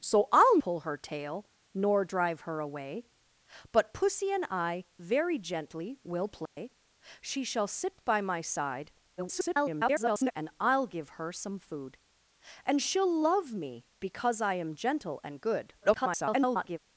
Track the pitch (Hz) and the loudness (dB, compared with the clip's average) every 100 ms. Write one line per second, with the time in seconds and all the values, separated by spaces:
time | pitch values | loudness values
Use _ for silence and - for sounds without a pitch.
0 | - 208 - 277 494 392 180 170 156 147 | 6 4 6 8 10 8 4 -4 -4 -6
1 | - 151 147 180 - _ _ 190 202 202 | -6 -8 -6 -8 -10 _ _ 0 4 4
2 | 190 190 175 165 - 156 147 147 165 185 | 2 2 0 0 -6 -6 -4 -6 -8 -10
3 | - _ _ _ _ - - 226 - - | -12 _ _ _ _ -20 2 4 4 0
4 | 392 - 392 392 - 185 170 175 - - | 0 2 0 -2 -2 -2 -2 -2 -8 -18
5 | 175 254 349 302 170 165 151 240 185 269 | 0 0 2 -2 -2 -6 -4 -8 -8 -10
6 | - 175 208 - 160 - 220 _ _ _ | -6 -4 -4 -6 -10 -10 -14 _ _ _
7 | - - - 277 240 233 202 - 370 _ | -20 -16 -8 -6 -4 -2 -2 -2 -4 _
8 | - 214 196 170 160 - 143 131 156 _ | 0 2 0 -4 -4 -4 -2 -4 -10 _
9 | _ - 180 - 349 294 294 156 240 226 | _ -10 -6 -4 -2 0 0 0 0 2
10 | 233 208 262 - 156 _ 220 269 233 170 | 2 0 0 -2 -10 _ 2 2 0 -6
11 | 147 - 165 - 208 196 - 151 131 - | -10 -8 -8 -6 -8 -10 -8 -10 -10 -14
12 | _ _ _ _ - - - 285 - 381 | _ _ _ _ -20 -8 0 0 2 2
13 | 381 330 311 392 302 214 143 117 _ _ | 2 2 4 2 0 -6 -8 -10 _ _
14 | 190 - 240 220 208 185 165 151 240 294 | -8 -2 0 2 0 0 -4 -2 -2 -2
15 | 175 135 147 143 220 190 - - 196 220 | -4 -8 -8 -6 -2 -2 -4 -2 0 2
16 | 254 170 147 269 254 226 175 165 _ | 0 0 0 2 2 0 -4 -10 _